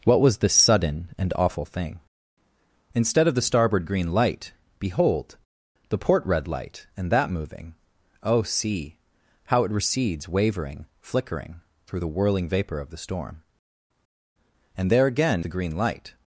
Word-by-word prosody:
What 120 +3 +6
was 135 -7 +5
this 100 - +3
sudden 85 -6 +6
and 95 -2 -2
awful 90 -5 0
thing? 90 0 -8 1.0
Instead 120 +8 +4
of 170 - +2
the 125 - +2
starboard 115 -6 +3
green 90 -2 -2
light, - - 0 0.3
behold! 95 -2 -1 0.5
the - - -1
port - - +2
red - - -1
light - - -9
and 90 -3 -6
that - - +3
moving! 80 -1 -9 0.5
Oh, 115 +2 +3
see! 90 -9 -3 0.5
how 125 0 +3
it - - -4
recedes, 105 - -1
wavering, 90 -6 -2
flickering 85 +2 -5 0.2
through 95 - -7
the 85 -1 -4
whirling 95 +1 0
vapor 95 -4 -2
of 70 - -12
the - - -14
storm! 80 - -9 1.4
And 95 0 -1
there 130 +3 +6
again 135 - +1
the 85 - -6
green 85 -2 -5
light! - - -4
95 Hz, 150 wpm, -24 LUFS, 85-115 Hz, 1.4 s, What